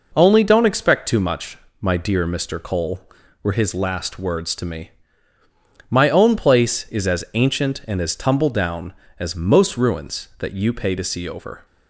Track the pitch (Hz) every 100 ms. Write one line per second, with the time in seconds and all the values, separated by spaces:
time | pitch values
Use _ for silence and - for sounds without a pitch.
0 | _ 147 180 214 214 220 233 - - 143
1 | - 113 90 80 - - _ _ 98 90
2 | 95 95 85 87 - 85 - 90 82 90
3 | _ _ _ _ 107 98 104 92 92 92
4 | - - 92 85 82 - 87 82 80 _
5 | _ _ _ _ _ _ _ _ _ 123
6 | 139 156 226 220 - 127 117 - - 113
7 | 92 87 - 113 131 - 139 135 - 95
8 | 85 - 135 139 151 113 87 85 87 -
9 | _ _ 87 85 87 156 196 - 123 82
10 | 71 - - - - 98 107 120 101 92
11 | 87 90 85 85 - - _ _